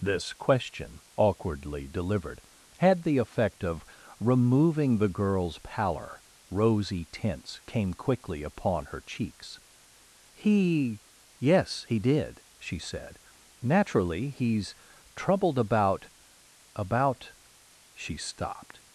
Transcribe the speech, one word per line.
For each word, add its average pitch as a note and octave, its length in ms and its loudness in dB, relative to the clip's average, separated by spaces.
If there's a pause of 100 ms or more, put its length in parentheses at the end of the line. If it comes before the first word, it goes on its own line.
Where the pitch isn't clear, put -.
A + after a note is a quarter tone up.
This F#2 300 -2
question, - 680 -2 (140)
awkwardly D2 720 0
delivered, F2 540 -4 (380)
had F3+ 240 4
the D3+ 160 2
effect A2 440 -2
of E2 220 -4 (340)
removing B2+ 760 4
the G#2 120 2
girl's F#2+ 500 0
pallor; - 640 -6 (280)
rosy G2+ 600 0
tints - 540 -6
came G2 300 -2
quickly F#2 480 -4
upon D#2+ 500 -4
her - 80 -10
cheeks. - 580 -10 (760)
"He E3+ 680 2 (380)
yes, C#3 500 2
he A#2 100 0
did," A2+ 440 0 (160)
she - 180 -8
said. - 400 -10 (440)
"Naturally, A#2 720 2
he's A2+ 440 0 (400)
troubled F#3 420 0
about G#2 520 2 (680)
about" A#2 560 0 (640)
She - 220 -8
stopped. - 640 -10 (140)